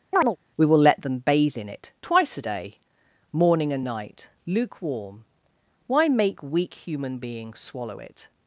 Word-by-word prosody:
We 155 0 +5
will 155 0 +7
let 150 0 +6
them 130 -2 -3
bathe 145 +1 +2
in 105 -3 -8
it. 100 - -12
Twice 355 -3 +3
a - - -7
day! - - -6 0.6
Morning 160 -2 +3
and 130 -2 -3
night! 110 -4 -8 0.2
Lukewarm! 135 - -4 0.6
Why 305 +6 +4
make 210 - +1
weak 170 +5 -2
human 140 -6 -7
beings 115 -2 -9
swallow 120 -5 -7
it? - - -13
145 Hz, 150 wpm, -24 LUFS, 120-175 Hz, 0.6 s, will